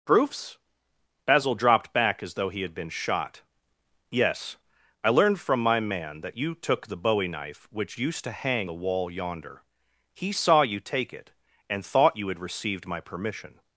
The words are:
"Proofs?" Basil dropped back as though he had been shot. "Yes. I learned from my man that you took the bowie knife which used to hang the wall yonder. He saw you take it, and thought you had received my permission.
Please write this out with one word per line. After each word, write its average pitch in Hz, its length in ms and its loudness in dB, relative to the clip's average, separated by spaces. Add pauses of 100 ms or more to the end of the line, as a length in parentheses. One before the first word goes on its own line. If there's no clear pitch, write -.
"Proofs?" - 520 2 (680)
Basil 139 300 4
dropped 117 380 4
back 117 300 2
as 90 100 -10
though 98 160 -2
he 95 120 -6
had 87 120 -6
been 82 160 -8
shot. 82 520 -4 (680)
"Yes. - 480 -2 (460)
I 107 60 4
learned 185 300 4
from 127 220 0
my 117 180 4
man 85 420 -6
that 87 180 -10
you 160 160 -6
took - 340 -2
the 101 80 -8
bowie 98 320 0
knife 73 440 -10
which 104 260 -6
used 143 280 -6
to 120 60 -6
hang 113 380 -4
the 85 80 -6
wall 92 360 -2
yonder. 87 520 -8 (500)
He 196 200 -6
saw 165 300 6
you 104 180 0
take 131 320 -4
it, - 200 -16 (380)
and 101 160 -2
thought 139 300 6
you 104 120 -4
had 92 100 -4
received 92 480 -6
my 87 140 -4
permission. 87 600 -8 (160)